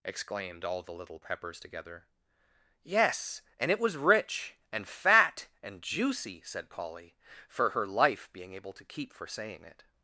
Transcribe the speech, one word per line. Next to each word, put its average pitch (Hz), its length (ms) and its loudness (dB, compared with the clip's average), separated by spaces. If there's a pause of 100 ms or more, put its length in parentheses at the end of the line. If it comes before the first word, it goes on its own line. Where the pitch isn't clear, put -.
exclaimed 92 600 -6
all 90 160 0
the 87 100 -12
little 85 280 -10
Peppers 87 420 -6
together. 85 460 -12 (800)
"Yes; 190 580 0 (160)
and 135 120 0
it 202 100 4
was 208 180 0
rich, - 600 2 (140)
and 107 160 -6
fat, 190 600 6 (140)
and 98 200 -12
juicy," 156 640 -4
said 85 260 -8
Polly, 85 460 -10 (320)
for 117 220 2
her 110 160 0
life 110 460 2
being 92 220 -12
able 98 200 -10
to - 100 -18
keep - 280 -8
for - 160 -12
saying 101 360 -10
it. - 200 -20 (200)